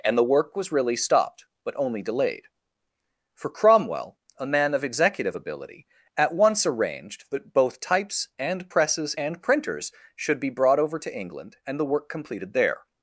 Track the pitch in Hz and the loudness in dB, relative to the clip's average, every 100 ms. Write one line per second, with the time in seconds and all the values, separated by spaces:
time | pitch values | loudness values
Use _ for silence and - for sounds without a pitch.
0 | 110 120 120 139 160 196 185 147 120 120 | 2 2 4 4 2 -6 -2 0 0 -2
1 | - 143 - - _ _ - - 135 110 | 2 2 2 -8 _ _ -10 -4 -4 -2
2 | 95 120 120 50 _ _ _ _ _ _ | -4 0 -2 -2 _ _ _ _ _ _
3 | _ _ _ _ 151 - 214 220 123 73 | _ _ _ _ -10 4 6 6 4 -6
4 | 62 _ _ _ 135 143 147 139 139 117 | -8 _ _ _ -2 0 2 0 -4 0
5 | 180 202 101 82 76 73 69 - _ _ | 0 2 -4 -4 -10 -10 -12 -18 _ _
6 | _ - 151 165 214 214 175 117 95 69 | _ -2 0 4 4 4 -2 0 -2 -2
7 | 82 - - 139 - - 127 - - 185 | -14 -18 -10 -10 0 2 2 -2 -2 -2
8 | 202 - - - 139 185 185 170 156 - | -2 -8 -8 -8 -6 -6 -2 0 0 -2
9 | 151 - 151 175 - 285 - 76 - - | -4 -4 -6 -6 0 0 0 -8 -10 -14
10 | - - - 139 135 123 131 143 156 160 | -20 -8 -4 -2 -2 2 4 4 2 -2
11 | - 117 90 71 87 _ - 143 143 143 | -8 -10 -10 -12 -16 _ -10 -4 0 -2
12 | - 160 147 104 95 131 98 - _ _ | -2 -12 -8 -10 -4 0 0 0 _ _